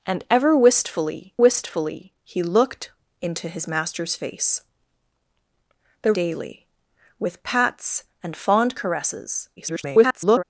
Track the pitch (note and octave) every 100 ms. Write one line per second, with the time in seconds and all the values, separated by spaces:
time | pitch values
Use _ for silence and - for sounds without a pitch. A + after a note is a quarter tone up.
0 | - F#3 - B3 D4 D4+ A#3+ B3 - -
1 | D#3 D#3 F#3 - A#3+ - - E3+ D#3 D3+
2 | - _ _ F3+ E3+ G3 C4 - - _
3 | _ _ F3 E3 E3 D#3+ E3 D#3+ D#3+ -
4 | E3 - C3+ - - - _ _ _ _
5 | _ _ _ _ _ _ _ _ _ _
6 | A3 G3 F3 D#3+ C2 - _ _ _ _
7 | _ _ F3+ - - B3 B3 - - -
8 | _ _ E3+ D#3 - G#3 A#3+ - F#3+ D#3+
9 | - - - - - - - E3 C#3 C#3
10 | B3 - F3 A#3+